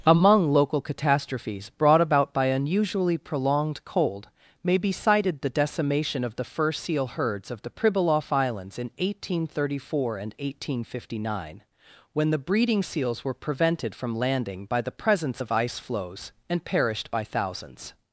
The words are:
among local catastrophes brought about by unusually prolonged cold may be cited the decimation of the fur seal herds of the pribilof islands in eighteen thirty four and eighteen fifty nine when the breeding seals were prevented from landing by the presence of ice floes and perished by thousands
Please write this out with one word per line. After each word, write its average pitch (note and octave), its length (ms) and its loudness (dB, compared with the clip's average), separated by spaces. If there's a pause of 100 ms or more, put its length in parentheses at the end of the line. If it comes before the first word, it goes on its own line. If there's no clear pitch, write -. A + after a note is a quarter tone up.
among E3+ 460 6
local C#3+ 300 4
catastrophes C3+ 880 -2
brought D#3 320 6
about D3+ 320 2
by C3+ 140 2
unusually F3 720 0
prolonged D3 680 -2
cold G#2 440 -2 (340)
may F#3+ 160 2
be F#3+ 120 0
cited G3 520 0
the C#3 60 0
decimation D3 760 0
of A#2 140 -4
the C3 60 -4
fur D#3 280 -2
seal D3+ 340 -2
herds A#2+ 460 -4
of A2+ 100 -8
the - 80 -10
pribilof F3 640 0
islands A#2+ 480 -2
in B2 180 -4
eighteen F3+ 480 -2
thirty C#3+ 440 -4
four B2 280 -2
and G#2+ 220 -6
eighteen C#3 440 -4
fifty A2+ 400 -6
nine F#2+ 400 -6 (500)
when D#3 180 2
the D#3 80 0
breeding G#3+ 420 2
seals B2 420 -4
were C3 120 -2
prevented D3+ 580 0
from A#2 240 -4
landing A2+ 480 -2
by A#2+ 160 0
the A#2 100 -6
presence E3+ 500 -2
of A2+ 100 -6
ice A#2 300 -2
floes G2 500 -8 (180)
and E3+ 140 -2
perished B2 480 -2
by A2 140 -2
thousands F#2 680 -6 (200)